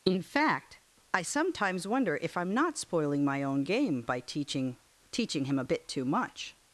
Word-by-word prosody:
In 185 Hz, -1 st, +3 dB
fact, 295 Hz, -, +1 dB, 0.3 s
I -, -, +5 dB
sometimes 205 Hz, -, 0 dB
wonder 255 Hz, +4 st, +2 dB
if 165 Hz, -, -5 dB
I'm 180 Hz, +2 st, -1 dB
not 310 Hz, +6 st, +2 dB
spoiling 145 Hz, -4 st, +1 dB
my 140 Hz, 0 st, +1 dB
own 140 Hz, 0 st, +1 dB
game 200 Hz, -, +1 dB
by 125 Hz, +1 st, -2 dB
teaching 130 Hz, -1 st, -3 dB, 0.3 s
teaching 170 Hz, -, 0 dB
him 135 Hz, 0 st, +1 dB
a -, -, -1 dB
bit 485 Hz, +1 st, -2 dB
too -, -, -3 dB
much. -, -, -2 dB
170 Hz, 180 wpm, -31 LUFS, -, 0.3 s, I